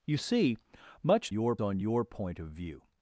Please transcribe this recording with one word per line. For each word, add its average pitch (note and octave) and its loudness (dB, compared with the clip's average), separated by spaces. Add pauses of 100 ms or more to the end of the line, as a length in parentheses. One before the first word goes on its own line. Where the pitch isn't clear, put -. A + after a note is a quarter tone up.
"You D3+ 0
see, E3 2 (460)
much G3+ 2
your A2+ 2
on G2 0
your A2 0
point F#2 -8
of D#2+ -10
view. D#2 -10 (180)